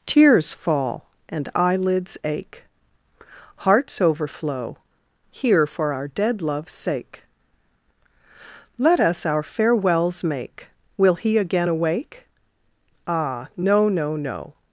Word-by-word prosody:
Tears 275 - +7
fall 140 -7 -3 0.2
and 150 -3 -5
eyelids 185 +1 +1
ache, 150 0 -6 0.9
Hearts 205 +4 +2
overflow: 150 -6 -2 0.5
Here 185 - +2
for 150 -1 -3
our 135 +1 -6
dead 210 - -2
love's 150 0 -4
sake - - -6 1.5
Let 320 +8 +4
us 170 +1 +1
our 150 -1 0
farewells 185 -6 +1
make 145 -7 -5 0.3
Will 190 -2 +5
he 220 +4 0
again 175 -4 0
awake? 170 - -2 0.8
Ah, 150 -7 -3
no, 205 +4 +3
no, 155 -6 -1
no. 145 -4 -7
170 Hz, 105 wpm, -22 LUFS, 150-200 Hz, 1.5 s, Tears